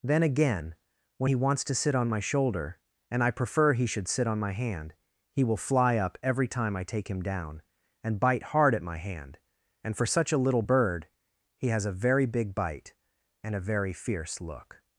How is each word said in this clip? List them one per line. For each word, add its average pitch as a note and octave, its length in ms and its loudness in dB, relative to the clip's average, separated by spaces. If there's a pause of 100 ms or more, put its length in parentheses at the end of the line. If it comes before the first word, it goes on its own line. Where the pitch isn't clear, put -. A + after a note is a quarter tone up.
Then D3+ 200 2
again, B2 520 2 (420)
when C3 140 2
he C3+ 80 4
wants C3 300 0
to C3+ 100 -2
sit C#3+ 200 0
on A#2+ 140 2
my A2 120 0
shoulder G2 580 0 (320)
and B2 140 0
I A#2+ 60 4
prefer D3 420 2
he A#2+ 140 2
should G2+ 220 -4
sit B2 180 0
on G#2+ 120 0
my G2+ 140 0
hand, F#2+ 400 -4 (400)
he C3+ 120 2
will A2+ 120 2
fly B2 400 2
up F#2+ 260 0
every C3 260 0
time G#2+ 280 -2
I F#2 80 -4
take G#2+ 240 -4
him F#2+ 140 -4
down, E2+ 400 -6 (400)
and A2 160 -2
bite B2+ 260 2
hard D3 300 4
at D#2 80 -2
my E2+ 140 -8
hand, D#2+ 420 -10 (460)
and A2 120 -4
for A#2+ 100 0
such - 260 0
a C#3+ 60 2
little B2+ 240 2
bird G#2 460 2 (520)
he C3 80 -2
has A2 180 0
a G2+ 80 -2
very B2+ 320 2
big A2+ 300 -2
bite D#2+ 400 -6 (480)
and G#2+ 120 -4
a G2 60 -2
very G2 320 -2
fierce F2 480 -6
look. - 400 -12 (180)